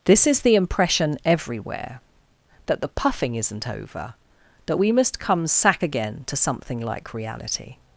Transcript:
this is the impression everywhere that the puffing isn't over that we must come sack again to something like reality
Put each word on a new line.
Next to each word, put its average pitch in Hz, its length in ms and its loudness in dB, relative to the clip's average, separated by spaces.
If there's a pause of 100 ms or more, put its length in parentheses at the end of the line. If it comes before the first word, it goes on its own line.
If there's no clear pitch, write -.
this 196 200 6
is 285 160 4
the 233 140 6
impression 175 680 2
everywhere 123 760 -2 (640)
that - 160 0
the 143 60 -4
puffing 139 480 0
isn't 107 320 -6
over 107 480 -10 (500)
that 156 120 0
we 208 160 4
must 254 280 2
come 170 260 0
sack - 380 2
again 120 460 -4
to 143 80 -6
something 123 440 -4
like - 340 -8
reality 113 640 -10 (180)